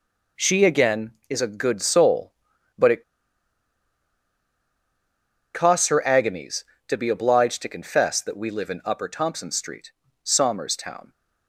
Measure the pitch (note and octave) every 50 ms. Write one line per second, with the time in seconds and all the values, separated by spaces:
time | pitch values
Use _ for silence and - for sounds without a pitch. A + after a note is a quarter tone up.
0 | _ _ _ _ _ _ _ - - - F#3+ F#3+ G3 F#3 D3 C#3 B2+ A2+ G#2+ A2
1 | A2 A2 _ _ _ _ C#3 A#2 B2 G#2+ G#2 G2+ C3 B2+ A#2 F#2+ - - - F3
2 | D#3+ A#2+ D#2+ A1+ - _ _ _ _ _ _ _ _ _ _ - - A#2+ A#2 A2
3 | _ _ _ _ _ _ _ _ _ _ _ _ _ _ _ _ _ _ _ _
4 | _ _ _ _ _ _ _ _ _ _ _ _ _ _ _ _ _ _ _ _
5 | _ _ _ _ _ _ _ _ _ _ - - E3+ F3 F3+ E3+ - - D3+ D3
6 | - C3 C3 C3+ A2+ A2 F#2 E2 C#2+ B1+ - - - _ _ _ _ - C#3 G#2+
7 | A#2+ A#2 G#2+ F#2 A#2 B2 B2 B2 A#2+ A#2+ - - - - - F2 E2+ - - D3+
8 | A2+ D#2+ - - - - - G2+ A2 A2+ G#2 G#2+ F#2+ F2+ F#2 E2 _ G#2 - -
9 | G2 F2+ - - D#3 E3 D#3+ - F2+ E2 - - - - C#2 G#1+ - - _ _
10 | _ _ _ _ _ - - - C#3 B2 A2 F#2 D2+ - - - - F2+ C2+ -
11 | - _ _ _ _ _ _ _ _